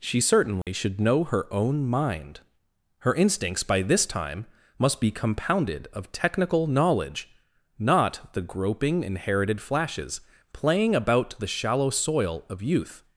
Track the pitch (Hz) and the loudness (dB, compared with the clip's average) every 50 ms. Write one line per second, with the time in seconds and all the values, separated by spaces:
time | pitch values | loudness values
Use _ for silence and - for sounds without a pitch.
0 | - - - 120 - - 226 226 - 107 101 95 - - 92 - - 104 92 101 | -6 -2 0 0 2 4 4 4 4 2 -2 -4 -4 -4 -6 -2 -2 -2 0 2
1 | 104 110 127 151 170 - - 98 - - - 101 107 123 143 151 139 120 120 131 | 2 4 4 2 2 0 -2 -2 -2 -2 -2 0 0 0 0 0 0 0 0 0
2 | 156 135 90 78 73 71 73 - _ _ _ _ _ _ _ _ _ _ _ _ | 0 -2 -4 -4 -8 -14 -18 -20 _ _ _ _ _ _ _ _ _ _ _ _
3 | - 127 123 156 185 208 - - 104 90 92 - - - 101 95 95 101 160 202 | 0 0 4 4 4 2 2 0 -2 -4 -4 -4 0 2 2 2 4 2 2 2
4 | - - - 98 80 71 73 90 117 - _ _ _ _ _ _ 123 139 - - | 2 -2 -2 -6 -4 -4 -6 -8 -10 -12 _ _ _ _ _ _ 0 0 2 2
5 | 123 110 - - - 113 107 - - - 175 202 - 98 78 71 - - - 104 | 0 0 0 0 -2 -2 -2 0 0 0 0 0 0 -2 -4 -8 -10 -10 -12 -12
6 | 92 - - - - 170 - - 185 175 - 165 165 156 127 135 156 180 156 98 | -12 -10 -6 -2 -2 -2 0 0 0 2 2 0 2 2 2 4 4 4 2 2
7 | 76 69 76 - - _ _ _ _ _ _ _ _ _ _ - 107 123 170 180 | 0 -4 -8 -12 -12 _ _ _ _ _ _ _ _ _ _ -2 2 2 4 4
8 | 123 90 - - - - - 101 90 - - 95 95 101 110 - 135 147 165 175 | 4 2 -2 -6 -18 -8 -6 -6 -6 -6 -6 -2 -2 -2 0 0 0 0 0 0
9 | 147 95 95 90 - - 98 98 98 101 110 104 - - 139 151 165 - - - | -2 -2 -6 -4 -2 0 0 2 2 0 -2 -4 -4 -2 -2 -2 -2 -2 -6 -8
10 | 71 64 - - - _ _ _ _ _ - - - 147 170 196 220 226 208 131 | -8 -8 -10 -12 -14 _ _ _ _ _ -10 -2 0 2 2 2 2 2 2 2
11 | 107 - 117 123 123 - - - 110 - - - - 110 120 135 139 139 - - | 2 2 2 2 2 -2 -8 -8 -8 -6 -6 -4 -2 -2 0 0 0 0 0 -2
12 | - - 156 147 104 87 82 76 - - 98 92 101 131 175 131 80 - - - | -2 0 0 0 0 0 -2 -6 -8 -10 -10 -6 -2 0 0 0 0 -2 -12 -20
13 | _ _ _ | _ _ _